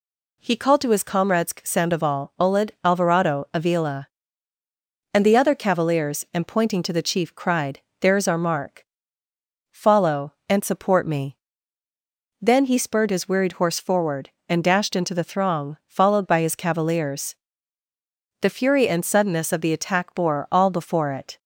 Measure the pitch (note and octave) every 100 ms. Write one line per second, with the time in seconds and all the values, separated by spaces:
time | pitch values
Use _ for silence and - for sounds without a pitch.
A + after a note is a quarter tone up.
0 | _ _ _ _ - A#3 C4 C#4+ B3+ G#3
1 | - F#3+ G3 F3 E3+ - - G3 E3+ E3
2 | D#3 C#3 C#3 _ F3+ G3 G#3+ _ F3+ F3
3 | F3 F3 E3+ C#3+ C#3+ E3+ E3+ E3+ D#3 C#3
4 | C#3 _ _ _ _ _ _ _ _ _
5 | _ G3+ G#3 A3+ C#4+ C#4+ G#3 E3+ E3 E3
6 | D3 D3 - F3 E3+ A3 A3+ F#3 E3+ E3
7 | - G3 E3 - - E3+ C#3 - _ _
8 | F#3+ G3 G3 E3 E3+ D#3 C3+ - _ _
9 | _ _ _ _ _ _ _ - A3 G#3
10 | E3+ D3 D3 _ - G3+ - F#3 - F#3
11 | D#3+ C#3+ C#3 - _ _ _ _ _ _
12 | _ _ _ _ G3+ B3+ C4+ B3+ - A3
13 | G#3+ F#3 - F#3+ F#3 - F3 - - F#3
14 | D#3+ C#3 C3+ _ - F3 E3+ F#3+ G#3 F#3+
15 | F3+ F3 E3 G3 F#3+ D#3+ C#3+ D#3 _ -
16 | G3 G#3 F#3 E3 D#3+ - F3 E3 D#3+ E3
17 | D3 C#3 - - _ _ _ _ _ _
18 | _ _ _ _ G3 - B3+ C#4 B3 E3+
19 | - G#3 G#3 E3 D#3+ E3+ D#3+ D#3 - F#3
20 | - - E3+ D3 - F#3 F#3+ F3 - E3+
21 | D3 C3+ - -